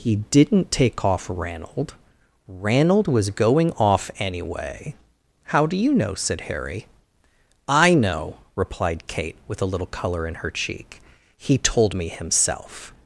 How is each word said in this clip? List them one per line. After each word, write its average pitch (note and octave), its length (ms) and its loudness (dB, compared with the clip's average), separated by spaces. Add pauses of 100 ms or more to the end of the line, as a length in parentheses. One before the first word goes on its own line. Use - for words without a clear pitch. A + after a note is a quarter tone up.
"He A2+ 120 0
didn't C#3+ 560 4
take - 340 0
off F#2 240 0
Ranald. E2+ 640 -8 (540)
Ranald C3 600 2
was A2+ 220 2
going B2+ 440 2
off G2+ 440 2
anyway." F2 760 -8 (520)
"How D#3 200 2
do F3+ 100 -4
you B3+ 160 2
know?" G#2 220 2
said - 280 -4
Harry. C#2+ 440 -8 (800)
"I E3+ 280 6
know," F#2 420 0 (180)
replied F2 540 -4
Kate, D#2+ 260 -6 (140)
with G#2+ 120 -8
a G2 40 0
little F#2 240 -2
color F2 360 -4
in E2 100 -6
her E2 160 -8
cheek. - 520 -10 (340)
"He - 220 0
told G2+ 380 2
me E2+ 140 -4
himself." - 840 -4 (120)